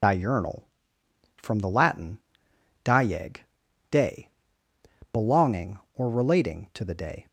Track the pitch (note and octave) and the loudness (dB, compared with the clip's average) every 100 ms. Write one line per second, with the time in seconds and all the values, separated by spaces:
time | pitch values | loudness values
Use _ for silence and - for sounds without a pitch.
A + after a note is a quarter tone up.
0 | G#2 F#2+ G2 B2+ E2 - _ _ _ _ | 4 2 0 -2 -2 -8 _ _ _ _
1 | _ _ _ _ - G#2+ G2 G#2+ E3 - | _ _ _ _ -4 -2 0 2 2 0
2 | E2 G2+ _ _ _ _ _ _ - B2+ | -10 -14 _ _ _ _ _ _ 2 4
3 | A#2+ E2+ F2+ - _ _ _ _ _ D3 | 4 -2 -8 -16 _ _ _ _ _ 2
4 | B2 - - _ _ _ _ _ _ _ | 2 -4 -20 _ _ _ _ _ _ _
5 | - A2+ A2 D3+ D3+ F#2+ F2 G2 _ - | -6 -2 2 4 4 0 -6 -12 _ -6
6 | B2 A#2+ B2+ F3 A#2+ D#2+ - - F#2 E2 | -2 0 2 2 0 -6 -14 -10 -8 -6
7 | E2 - _ | -8 -12 _